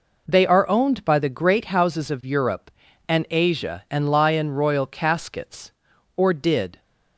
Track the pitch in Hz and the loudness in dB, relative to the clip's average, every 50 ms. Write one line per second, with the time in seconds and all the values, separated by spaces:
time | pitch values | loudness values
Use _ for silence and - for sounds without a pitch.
0 | _ _ _ _ _ - 165 185 190 170 180 190 - - 190 226 269 277 262 - | _ _ _ _ _ 2 2 4 4 6 4 4 4 2 0 0 2 0 -2 -2
1 | - - 151 151 143 139 123 - 160 180 196 233 - - 185 185 175 175 151 165 | 0 0 2 2 2 -2 -4 0 2 2 2 2 -2 -2 0 0 0 0 0 -4
2 | 143 - 151 127 123 131 139 143 131 117 95 - _ - _ _ _ _ _ _ | -4 -4 -6 -6 -4 -4 -2 0 0 0 -2 -4 _ -20 _ _ _ _ _ _
3 | _ - 165 160 160 - 165 165 170 180 170 - - 80 85 92 - _ 139 147 | _ -2 -2 -2 -2 0 0 0 2 2 0 -2 -6 -8 -8 -10 -10 _ -4 -2
4 | 147 143 147 147 151 156 160 156 156 151 135 139 147 151 147 139 135 131 - - | 0 2 2 4 2 2 2 0 -2 -2 -2 -2 0 0 0 -2 -2 -4 -6 -4
5 | 165 156 165 165 - - - - - _ - - - - _ _ _ _ _ _ | -2 -2 -2 -2 -4 -12 -12 -12 -12 _ -16 -20 -20 -20 _ _ _ _ _ _
6 | _ _ _ - 185 190 180 143 127 165 156 120 95 90 - _ _ _ _ _ | _ _ _ 0 0 0 0 0 0 0 0 0 -2 -4 -10 _ _ _ _ _
7 | _ _ _ | _ _ _